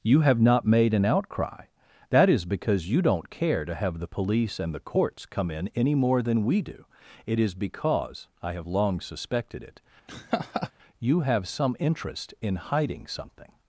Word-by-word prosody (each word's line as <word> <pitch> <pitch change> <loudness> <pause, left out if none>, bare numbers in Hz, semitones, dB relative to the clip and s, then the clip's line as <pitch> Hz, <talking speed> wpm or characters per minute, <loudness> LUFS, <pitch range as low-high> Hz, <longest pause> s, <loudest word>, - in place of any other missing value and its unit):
You 130 +8 +6
have 130 -6 +5
not 120 +1 +6
made 115 0 +5
an 100 -1 +3
outcry; - - -1 0.4
that - - +7
is - - +4
because 95 -1 -1
you 160 - +3
don't 95 - +1
care 75 - -1
to 85 - -6
have 90 -4 -3
the 85 - -6
police 105 +3 -1
and 80 - -3
the 75 - -7
courts - - -2
come 90 -4 -3
in 85 +6 -5
any 125 +5 +2
more 130 -3 +3
than 115 -2 +1
we 190 - +2
do. - - -14 0.4
It 115 +1 0
is 110 -4 +2
because, 95 0 -3
I 85 0 -5
have 85 -1 -9
long 95 0 0
suspected 120 -3 -6
it, - - -20 1.2
you 140 +9 +2
have 120 - +1
some 130 +5 -1
interest 155 +2 -3
in 100 -4 -2
hiding 145 - -3
something. - - -11
110 Hz, 180 wpm, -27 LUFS, 95-125 Hz, 1.2 s, that